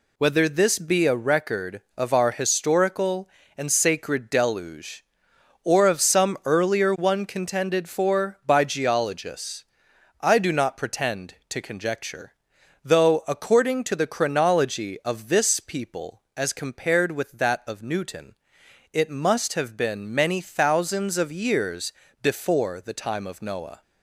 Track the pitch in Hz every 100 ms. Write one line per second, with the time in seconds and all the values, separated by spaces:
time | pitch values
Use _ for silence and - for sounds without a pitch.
0 | _ _ 147 147 160 147 208 - 160 180
1 | 156 123 117 151 - 104 92 101 _ -
2 | 123 127 120 117 127 - 151 165 185 190
3 | 190 185 190 _ _ - 143 - 165 156
4 | - 139 117 127 120 104 85 78 - -
5 | _ _ _ _ _ _ 175 180 202 160
6 | - 190 190 - 139 165 185 202 190 185
7 | 185 196 202 196 185 190 190 185 175 -
8 | 190 196 196 196 - 143 143 139 127 120
9 | 113 90 92 71 - - _ _ _ _
10 | _ _ 147 226 185 151 135 - 127 -
11 | 131 101 92 - _ 127 - 104 110 113
12 | - - - _ _ _ _ _ 135 165
13 | 165 156 - 143 - 226 254 262 240 170
14 | 156 - 151 147 170 180 131 - 104 95
15 | 120 113 110 190 226 - - 143 117 87
16 | 85 - _ - 139 - 139 - 165 170
17 | 175 147 135 - 123 120 - 104 113 175
18 | 180 82 71 _ _ _ - _ _ 156
19 | 156 139 165 233 - 170 127 110 117 104
20 | 104 123 156 185 - - 147 160 170 196
21 | 196 180 160 170 233 165 98 87 - _
22 | _ _ 143 - - 160 107 90 101 110
23 | 117 107 95 90 104 95 78 - _ _